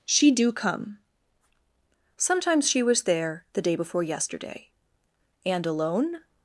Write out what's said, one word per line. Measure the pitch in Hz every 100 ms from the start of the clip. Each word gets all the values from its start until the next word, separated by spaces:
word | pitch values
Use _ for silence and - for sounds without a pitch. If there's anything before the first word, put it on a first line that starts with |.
"She | - - 294
do | 240 233
come | 233 202 - 208 208 _ _ _ _ _ _ _ _ _ _ _ _
sometimes. | - 359 349 311 277
She | 254
was | 240 233
there | - 165 165 160 _
the | -
day | 175
before | 170 165 180
yesterday." | 165 151 - - - - _ _ _ _ _ _ _ _
"And | 185 180 165
alone?" | 156 156 180 320 339 _ _